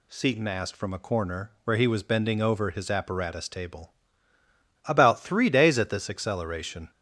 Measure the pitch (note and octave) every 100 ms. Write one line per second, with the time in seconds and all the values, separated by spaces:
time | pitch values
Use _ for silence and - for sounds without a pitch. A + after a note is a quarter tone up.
0 | _ - C#3 A2+ G#2+ F#2+ F#2 - G2 F#2
1 | - A#2 F#2 F2+ G2+ _ - A2+ B2 A2
2 | - A2 A2 G#2+ A2 G#2+ G2+ G2+ F#2 G2
3 | - F#2 F2 E2 - F#2+ F2 D#2+ D#2+ _
4 | _ _ _ _ _ _ _ _ - D3
5 | B2+ A2+ - G3 A#3+ C3+ D#3+ B2+ G#2 G2+
6 | - - - F#2+ E2 E2 D#2+ E2+ E2 _